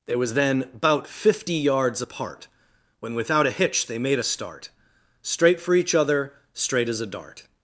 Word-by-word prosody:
They -, -, -2 dB
was 120 Hz, -2 st, -1 dB
then 135 Hz, -2 st, +1 dB
'bout 150 Hz, +5 st, +1 dB
fifty 215 Hz, -4 st, 0 dB
yards 135 Hz, -5 st, +1 dB
apart, -, -, -9 dB, 0.5 s
When 115 Hz, +1 st, -9 dB
without 140 Hz, +6 st, +2 dB
a -, -, 0 dB
hitch 180 Hz, +3 st, +1 dB
they 115 Hz, -1 st, -7 dB
made 135 Hz, +2 st, 0 dB
a 120 Hz, -, -2 dB
start -, -, -5 dB, 0.5 s
Straight 170 Hz, +1 st, +3 dB
for 175 Hz, +1 st, -1 dB
each 175 Hz, -1 st, +3 dB
other, 145 Hz, -3 st, +1 dB, 0.2 s
straight 120 Hz, -2 st, 0 dB
as 115 Hz, -1 st, -3 dB
a 115 Hz, -, -5 dB
dart. 100 Hz, +1 st, -14 dB
140 Hz, 180 wpm, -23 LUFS, 120-165 Hz, 0.5 s, Straight